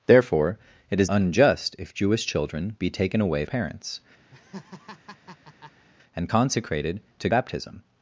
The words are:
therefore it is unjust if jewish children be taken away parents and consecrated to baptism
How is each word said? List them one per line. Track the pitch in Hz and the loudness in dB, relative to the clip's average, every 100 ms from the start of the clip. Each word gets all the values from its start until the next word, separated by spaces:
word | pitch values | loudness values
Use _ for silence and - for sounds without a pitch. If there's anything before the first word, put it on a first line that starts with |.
| - | 8
therefore | 127 123 78 76 - - - _ | 6 6 0 0 -4 -16 -20 _
it | 95 | 0
is | 95 | 2
unjust | 101 92 80 139 85 - - | 2 2 4 4 4 -6 -10
if | 87 | -14
jewish | - 101 110 - | -2 0 0 -2
children | 80 73 78 95 107 | -4 -4 -4 -6 -4
be | 90 | -6
taken | - 95 113 | -2 -2 0
away | 101 73 | 0 0
parents | 76 127 87 - - - _ - _ 135 _ 190 - 165 - 185 - - - 180 156 _ 156 _ _ _ _ - | -2 -4 -6 -8 -14 -16 _ -20 _ -20 _ -18 -18 -20 -20 -20 -20 -20 -20 -20 -20 _ -20 _ _ _ _ -8
and | |
consecrated | 87 113 139 120 - 76 73 95 _ _ | 0 2 2 0 -2 -4 -4 -6 _ _
to | 98 | 0
baptism | 117 - 69 - - _ _ | 0 -2 -10 -10 -18 _ _